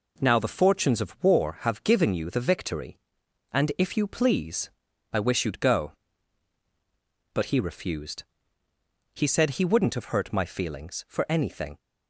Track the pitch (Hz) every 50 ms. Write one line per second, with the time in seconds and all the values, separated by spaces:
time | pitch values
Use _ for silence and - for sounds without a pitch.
0 | _ _ _ - 139 131 120 117 107 107 - - 180 196 190 - - 143 120 104
1 | 110 - - _ - 190 185 123 76 76 - - - 117 107 - _ - 233 202
2 | 175 113 92 85 80 85 - 123 120 143 - - - - 90 76 65 - - _
3 | _ _ _ _ _ _ _ _ _ _ - 131 147 147 - - 185 - - 214
4 | 208 196 - - 247 254 180 98 76 80 92 - - - _ _ _ _ _ _
5 | _ _ - 110 104 123 123 - - 110 98 - - 131 117 87 76 73 - _
6 | _ _ _ _ _ _ _ _ _ _ _ _ _ _ _ _ _ _ _ _
7 | _ _ _ _ _ _ _ - - - - 131 98 85 - - - 95 82 76
8 | 73 - - - - _ _ _ _ _ _ _ _ _ _ _ _ _ _ _
9 | _ _ _ - 151 139 - - 160 147 131 - 185 170 208 233 214 117 - 120
10 | - - - 107 92 - - 98 90 - - - 92 80 76 69 76 87 - -
11 | - _ - - - - 160 165 139 90 - - 78 - - _ _ _ _ _
12 | _